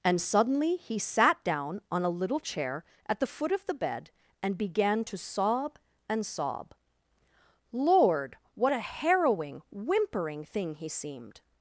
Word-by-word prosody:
And 180 -1 +3
suddenly 265 - +4
he 225 -10 -7
sat 225 - +5
down 170 +3 -3
on 180 0 0
a 175 - +1
little 185 - -2
chair 150 - -5 0.2
at 215 -1 -2
the 270 - 0
foot 310 +6 -4
of 395 0 -1
the - - -3
bed - - -5 0.3
and 195 -1 -2
began 210 +3 0
to 200 -3 -9
sob 235 - +1 0.3
and 220 0 -2
sob. - - -4 1.0
Lord! 235 - +4 0.2
what 260 +5 +2
a 280 - +1
harrowing, 230 - +1
whimpering 205 - -2
thing 170 -3 -5
he 160 +1 -10
seemed! 135 -8 -6
205 Hz, 150 wpm, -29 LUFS, 170-270 Hz, 1.0 s, sat